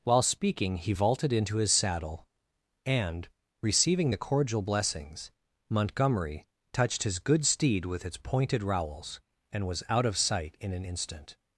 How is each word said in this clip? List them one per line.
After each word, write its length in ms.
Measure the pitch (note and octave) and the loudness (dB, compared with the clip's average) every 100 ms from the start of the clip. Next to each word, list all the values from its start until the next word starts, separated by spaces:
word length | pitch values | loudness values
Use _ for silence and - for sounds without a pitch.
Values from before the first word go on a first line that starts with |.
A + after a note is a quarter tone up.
While 200 | A#2+ B2 | 6 4
speaking 540 | - - G3+ - F#2+ F2+ | 4 0 -2 0 -2 -2
he 160 | F2 | -2
vaulted 420 | F#2+ G2+ C3 D3+ | 2 2 2 2
into 240 | A#2 G2+ A2 | 2 2 0
his 140 | G#2 | 2
saddle, 540 | - G2+ F2 D#2+ D#2 _ _ _ _ _ _ | 2 2 -2 -4 -10 _ _ _ _ _ _
and 420 | - C3 F#2 E2+ F2 _ _ _ | -2 -2 -2 -6 -10 _ _ _
receiving 500 | A2+ - D#3+ F3+ D3+ | 0 2 2 2 2
the 80 | G2+ | 0
cordial 460 | - C#3 C3+ A2 | 0 0 2 0
blessings 680 | G2+ G2+ G2+ D#2+ D2 D#2 - _ _ _ _ | 0 0 0 -6 -12 -14 -16 _ _ _ _
Montgomery, 760 | G#2+ G#2 - C3+ A2 D#2+ D2+ _ _ _ | 0 0 2 2 2 -2 -8 _ _ _
touched 320 | - B2 - | 0 0 0
his 160 | A2 F2+ | -2 -2
good 280 | - D#3 C#3+ | 2 2 4
steed 380 | - D3 G2 | 2 2 2
with 200 | F2+ F2+ | 0 -4
its 120 | F#2 - | -6 -10
pointed 460 | - C3 C3+ B2+ | -2 0 0 0
rowels, 580 | G2+ F#2+ D#2 D2 - - _ _ _ | 0 -2 -2 -8 -12 -16 _ _ _
and 160 | G#2 F#2 | -4 -4
was 160 | F2 - | -4 0
out 160 | A2+ | 0
of 120 | B2 F#2+ | 2 0
sight 400 | - G2+ D#2 _ | 0 -2 -4 _
in 120 | G2+ | -6
an 120 | F2+ | -6
instant. 540 | F#2 F2 - D#2 D2 - _ | -6 -6 -8 -10 -16 -20 _